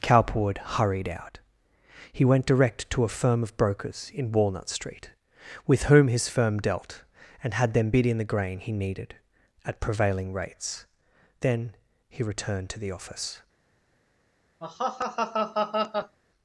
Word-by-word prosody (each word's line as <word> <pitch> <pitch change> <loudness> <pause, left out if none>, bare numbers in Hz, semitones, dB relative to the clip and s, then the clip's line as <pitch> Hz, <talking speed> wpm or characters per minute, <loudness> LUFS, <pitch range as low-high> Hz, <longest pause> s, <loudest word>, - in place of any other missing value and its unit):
Cowperwood 110 -4 +4
hurried 95 -4 -1
out. - - -10 0.7
He 140 - +3
went 130 0 +5
direct 130 -5 +3
to 125 - +1
a 115 - +1
firm 120 +3 +2
of 110 0 -8
brokers 100 -3 -2
in 130 -6 -4
Walnut 100 -5 +1
Street, - - -7 0.5
with - - +4
whom 145 0 +9
his 120 -1 +1
firm 110 -4 +1
dealt, - - -4 0.4
and 125 - -3
had 120 +1 +2
them 110 -2 +2
bid 125 +2 +4
in 115 -2 +1
the 110 - -2
grain 95 -3 -3
he 95 +4 -7
needed 95 -2 -6 0.5
at - - -7
prevailing 100 -4 0
rates. 95 -3 -7 0.5
Then 120 -4 -1 0.3
he 125 - -5
returned 105 -3 -5
to 110 - -8
the 100 -3 -6
office. 90 - -8
110 Hz, 135 wpm, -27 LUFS, 100-120 Hz, 0.7 s, whom